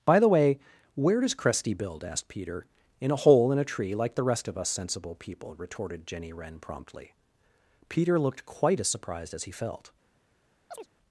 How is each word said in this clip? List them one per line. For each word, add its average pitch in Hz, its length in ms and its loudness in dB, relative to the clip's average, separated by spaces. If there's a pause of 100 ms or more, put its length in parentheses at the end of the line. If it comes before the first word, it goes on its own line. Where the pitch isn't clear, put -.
"By 170 160 6
the 226 100 6
way, 147 280 6 (380)
where 180 260 2
does 254 140 -2
Cresty 113 400 -2
build?" 87 280 -10
asked 85 240 -8
Peter. 87 380 -10 (340)
"In 131 120 -2
a 143 40 2
hole 131 360 8
in 139 80 2
a 139 120 -2
tree, 98 220 -4
like 113 220 -4
the 135 80 0
rest 123 240 -2
of 95 100 -8
us 90 100 -4
sensible 90 460 -8
people," - 400 -14
retorted 87 540 -10
Jenny 82 260 -10
Wren 80 260 -14
promptly. - 540 -14 (760)
Peter 170 300 0
looked 139 300 -2
quite 175 320 0
as 95 100 -2
surprised 85 460 -8
as - 80 -10
he 95 80 -12
felt. - 400 -10 (1200)